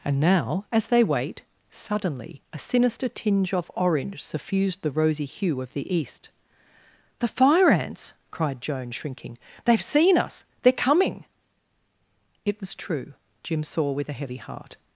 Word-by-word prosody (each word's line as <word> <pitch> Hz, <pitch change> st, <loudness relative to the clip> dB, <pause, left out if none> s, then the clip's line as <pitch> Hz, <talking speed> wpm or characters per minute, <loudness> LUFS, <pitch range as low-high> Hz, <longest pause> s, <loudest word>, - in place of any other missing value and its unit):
And 140 Hz, -1 st, 0 dB
now, 185 Hz, +4 st, +2 dB
as 225 Hz, -2 st, +2 dB
they 240 Hz, -1 st, +6 dB
wait, -, -, -2 dB, 0.3 s
suddenly 175 Hz, -, -4 dB
a 155 Hz, -, -9 dB
sinister 245 Hz, -, +1 dB
tinge 200 Hz, -5 st, 0 dB
of 175 Hz, -2 st, -2 dB
orange 180 Hz, +1 st, 0 dB
suffused 195 Hz, +4 st, -2 dB
the 155 Hz, -, -1 dB
rosy 155 Hz, 0 st, +1 dB
hue 150 Hz, -2 st, -2 dB
of 130 Hz, 0 st, -9 dB
the 145 Hz, +6 st, -4 dB
east. 165 Hz, -4 st, -3 dB, 0.9 s
"The 240 Hz, -, +1 dB
Fire 285 Hz, -, +6 dB
Ants!" -, -, 0 dB, 0.2 s
cried 140 Hz, -6 st, -3 dB
Joan, 130 Hz, -3 st, -5 dB
shrinking. 125 Hz, -1 st, -8 dB, 0.3 s
"They've 235 Hz, -1 st, +5 dB
seen 340 Hz, +5 st, +5 dB
us! -, -, -2 dB, 0.2 s
They're 250 Hz, -, +8 dB
coming!" 290 Hz, +9 st, +2 dB, 1.2 s
It 205 Hz, 0 st, -1 dB
was 190 Hz, -3 st, -4 dB
true, 150 Hz, -3 st, -6 dB, 0.3 s
Jim 160 Hz, -2 st, -2 dB
saw 150 Hz, -1 st, -1 dB
with 145 Hz, +2 st, -4 dB
a -, -, -4 dB
heavy 130 Hz, -2 st, -7 dB
heart. 115 Hz, -, -12 dB
175 Hz, 155 wpm, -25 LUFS, 145-220 Hz, 1.2 s, They're